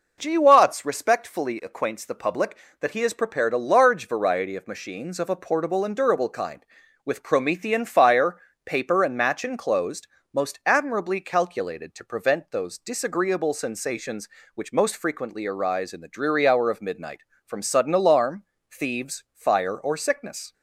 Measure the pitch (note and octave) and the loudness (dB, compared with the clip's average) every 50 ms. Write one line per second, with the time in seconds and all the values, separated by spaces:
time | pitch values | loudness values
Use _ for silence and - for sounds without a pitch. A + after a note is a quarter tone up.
0 | _ _ _ _ - D4+ E4 E4 D4+ C#4 C#4 B3+ F#3 - - - - C#3+ C#3 - | _ _ _ _ -6 -2 0 4 8 10 10 10 10 6 2 -4 -6 -6 -6 -2
1 | - G#3+ A#3 A#3 - - - F3+ D3 B2+ A#2 G#2+ - - - - C3 A2 A2 G#2+ | 2 2 2 2 0 -10 -6 -4 -4 -2 -4 -6 -8 -12 -6 -4 -4 -4 -4 -8
2 | - - A#2 _ - G#2 F#2 - G#2+ A2 - - - - _ _ - C#3+ - A3 | -10 -12 -12 _ -4 -4 0 0 -4 -4 -4 -20 -20 -20 _ _ -8 -6 -4 -2
3 | A#3 A#3 - - A3+ A3 - D3 A#2 A#2 A#2 B2 A#2+ B2+ F#3 A#3+ C4 B3+ A#3+ E3 | -2 -2 -2 -4 -6 -4 -2 -2 0 0 0 -2 0 4 6 6 6 6 4 0
4 | A#2+ _ A#2+ A2 G#2 F#2+ F2+ F#2 F#2+ F#2+ F#2+ F#2 _ - G2+ - - G2+ F#2 G2 | -6 _ -4 0 0 0 0 0 -2 -4 -6 -10 _ -12 -14 -12 -12 -12 -12 -10
5 | B2 F3 F3+ F3+ E3+ F3 F#3 F#3 - - E3 D#3+ D#3+ D#3+ F3+ F#3+ G3+ G#3 G#3 A#3 | -10 -10 -8 -8 -4 -4 -6 -6 -4 -4 -2 -2 -2 -2 -2 -2 -2 -4 -2 0
6 | C4+ C4 G3+ C3 B2+ A2 - A#2+ G2+ E2 C#2+ C2 _ _ _ - _ _ _ _ | 2 2 2 2 0 -4 -2 -6 -8 -8 -8 -14 _ _ _ -20 _ _ _ _
7 | _ C#3 C3 - - - D#3+ C3+ B2+ D3 F3 F3+ - A3 A3 A3+ A#3 - - F3+ | _ -6 -6 -6 0 2 2 2 2 0 -4 -2 -2 -2 -2 -2 -2 2 6 6
8 | C3 A#2+ B2 B2 C#3+ F3 F3+ _ _ _ _ _ _ - D#3 C3+ C3 - E3+ F#3+ | 8 8 8 6 4 2 -2 _ _ _ _ _ _ -4 -4 -4 0 2 2 2
9 | F#3+ C#3+ B2 A#2+ A#2+ B2+ C#3+ - - B3+ C4 A#3+ - C3+ G#2+ F#2 F2 F#2+ D3 - | 2 0 0 0 0 0 0 -2 -6 -8 -8 -8 -2 0 0 0 0 -2 -8 -10
10 | - _ _ _ _ _ - C3+ C#3+ C#3 - - _ - - D4 C#4+ C#4 A#3 G#3 | -16 _ _ _ _ _ -4 -4 -4 -4 -8 -4 _ 2 2 2 2 0 -4 -4
11 | F3 F3 F#3+ F#3+ - - - F3+ F3 F3 - A#2+ F#2+ F2 E2 D#2 D#2+ E2 _ - | -2 -4 -6 -6 -6 -2 0 0 0 0 -4 -6 -6 -6 -8 -10 -12 -16 _ -20
12 | - _ - A2 - C3 C#3+ E3+ D#3+ _ - G#2 F#2 F2 - - _ - B3 - | -14 _ -8 -2 0 0 0 0 -2 _ -6 -6 -6 -6 -10 -14 _ -10 -8 -6
13 | - G#3+ E3+ E3+ F#3 F#3+ F#3 F3+ E3 D3+ C#3+ - - A#2+ A2 - - C#3 B2 A2+ | -6 -4 -2 -2 0 0 -2 0 0 -2 -2 -2 -6 -8 -8 -6 -6 -6 -6 -6
14 | - C3+ A2+ G#2+ G2+ _ - - - _ _ - A2 - - D#3 G#3 A3 - - | -8 -10 -10 -10 -12 _ -20 -20 -20 _ _ -12 -10 -2 0 0 0 0 -2 -4
15 | - E3 D3+ - B2+ A2+ G2+ G#2+ G#2+ G2+ G2 G2 G2 F#2 F#2 F#2 F#2+ F2+ - E2+ | -6 -6 -4 -4 -10 -10 -8 -6 -6 -6 -4 -2 -2 -2 -2 -2 -4 -6 -10 -16
16 | E2 D#2+ - A2 C#3 D3+ D3+ D3+ C#3+ C3+ B2+ B2 A#2 A#2 G#2+ - G#2+ F#2+ F2+ - | -16 -18 -8 -4 -2 0 0 4 4 4 4 4 2 0 -2 -2 -4 -8 -6 -6
17 | E2 D2 C#2+ - _ _ _ _ _ _ A#2 G#2 G2+ - - C3+ B2 C#3+ E3+ F#3+ | -10 -14 -14 -16 _ _ _ _ _ _ -10 -8 -6 0 0 2 2 2 0 2
18 | G3 F3 D3+ C3+ A#2+ B2+ E3 G#3 _ _ _ _ _ _ - - D3+ C3 A#2+ A#2+ | 4 6 6 4 4 0 -4 -10 _ _ _ _ _ _ -10 -6 -6 -6 -4 -6
19 | B2+ C3+ - - _ _ _ _ - - G#2 G2 F#2 F#2 G#2 A#2 - C#3 D#3 D#3 | -8 -10 -12 -16 _ _ _ _ 0 2 2 2 2 -2 -6 -4 -4 -6 -4 -2
20 | - - - - - - - - - - _ _ | -2 -4 -4 -4 -6 -14 -14 -14 -16 -16 _ _